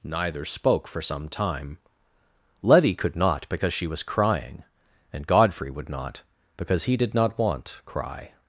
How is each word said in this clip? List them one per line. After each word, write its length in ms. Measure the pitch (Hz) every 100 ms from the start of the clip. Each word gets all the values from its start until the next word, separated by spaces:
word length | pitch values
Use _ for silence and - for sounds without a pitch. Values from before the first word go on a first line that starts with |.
Neither 420 | 80 82 87 76
spoke 420 | 69 - 131 92 -
for 140 | 82
some 280 | - 73 76
time; 480 | - 101 71 69 76 _ _ _ _ _ _ _ _
Letty 320 | 101 160 147
could 220 | 90 87 80
not 300 | 92 73 -
because 240 | 87 90
she 140 | - 85
was 160 | 80
crying, 600 | - - 104 90 60 - - _ _ _ _
and 140 | 78 71
Godfrey 440 | 92 110 - 69
would 200 | 69 73
not 320 | 67 65 - _ _ _ -
because 260 | 90 90
he 140 | - 123
did 160 | 120
not 240 | 117 113 -
want 420 | 110 69 - - -
cry. 460 | - - - - _